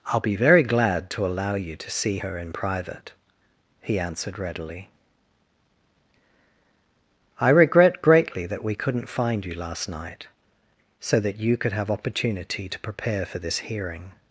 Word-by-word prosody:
"I'll - - +1
be 105 -2 -2
very 150 - +8
glad 115 - +1
to - - -2
allow 95 +2 -3
you 90 -5 -6
to - - -11
see 100 -2 -1
her 95 -3 -6
in 85 -1 -10
private," 95 0 -6 0.7
he 110 -4 -2
answered 85 -2 -6
readily. 85 +4 -9 2.5
"I - - +4
regret 170 +4 +7
greatly 160 - +5
that - - -7
we 110 -1 -3
couldn't 125 0 -4
find 115 -5 -2
you 85 -2 -8
last 85 -1 -7
night, - - -11 0.7
so 115 - +2
that 105 0 -4
you 115 +2 +1
could 120 -2 -2
have 105 0 -3
opportunity 100 -3 -3
to - - -7
prepare 105 -2 -5
for 90 - -9
this 85 -1 -3
hearing. 90 -4 -8
100 Hz, 150 wpm, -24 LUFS, 90-115 Hz, 2.5 s, very